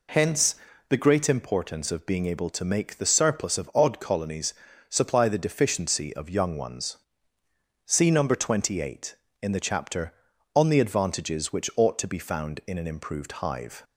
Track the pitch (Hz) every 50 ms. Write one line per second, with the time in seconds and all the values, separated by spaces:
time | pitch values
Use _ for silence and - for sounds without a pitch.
0 | _ - - 156 156 160 156 147 - - - - - - - _ _ _ 139 113
1 | - 143 147 151 147 - 135 123 - - 104 92 85 - - 78 76 - 85 80
2 | _ - 95 90 90 87 87 80 87 85 - - 92 90 101 107 101 - - -
3 | 101 - - - 156 160 151 - - 90 - - 87 - _ - - 147 107 -
4 | - - 98 82 80 78 78 80 76 - - - - - - - _ _ - -
5 | 131 - - 123 117 110 101 101 - - - - 147 131 - - 85 - - -
6 | 80 71 - - 76 82 90 101 92 87 80 73 65 60 62 62 - - - _
7 | _ _ _ _ _ _ _ _ _ _ _ _ _ _ _ _ _ - - -
8 | 170 170 160 151 143 131 127 - - - 117 104 - - 101 87 76 67 58 -
9 | - - - _ _ _ _ _ - 101 98 95 - - 104 85 71 - - 90
10 | 82 82 _ _ _ _ _ _ _ _ _ 147 156 160 151 143 123 101 - 104
11 | 95 95 - - 82 - 80 80 78 - - 92 - - - - 113 107 - -
12 | - 92 95 87 - - 90 78 76 76 76 - _ - 92 87 82 80 78 76
13 | - - 80 73 71 - - - - 82 67 62 60 58 - - - _ _